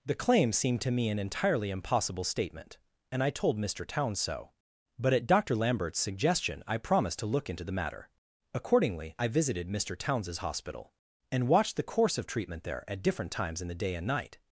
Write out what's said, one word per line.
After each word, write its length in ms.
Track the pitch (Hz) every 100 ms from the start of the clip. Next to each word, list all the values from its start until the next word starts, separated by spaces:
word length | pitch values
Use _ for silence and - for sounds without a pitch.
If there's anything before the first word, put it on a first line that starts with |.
The 120 | -
claim 360 | 139 - 240 123
seemed 300 | 107 131 120
to 100 | 131
me 180 | 123 113
an 100 | 104
entirely 500 | 98 - 196 139 104
impossible 540 | 95 - 120 - 92
statement, 560 | - - 95 80 - - _ _ _
and 100 | 127
I 80 | 139
told 300 | 143 185 107
Mister 260 | 104 -
Towns 340 | - - 131 98
so; 320 | - 67 - _ _ _ _ -
but 160 | 127
at 140 | 131 117
Doctor 280 | 190 -
Lambert's 440 | 117 113 117 85 -
suggestion, 640 | - 95 143 175 - 73
I 140 | - 113
promised 400 | - 190 101 -
to 80 | 107
look 240 | 135 -
into 120 | 87
the 80 | 87
matter. 380 | 95 80 53 - _ _ _ _
Accordingly, 640 | 127 - 240 147 85 80 -
I 80 | 120
visited 420 | 135 139 90 87
Mister 260 | 101 -
Towns's 440 | 92 - 131 90 85
hospital, 520 | 85 - 78 60 - _ _ _ _
and 160 | 131 123
watched 280 | 175 220
the 80 | -
course 340 | - - 226 -
of 80 |
treatment 380 | - 120 87 80
there 200 | 87 64 -
at 140 | 98
different 280 | 104 - 87
times 300 | - 87 85
in 60 | 87
the 80 |
day 180 | 85 95
and 140 | 87 92
night. 320 | 139 69 - _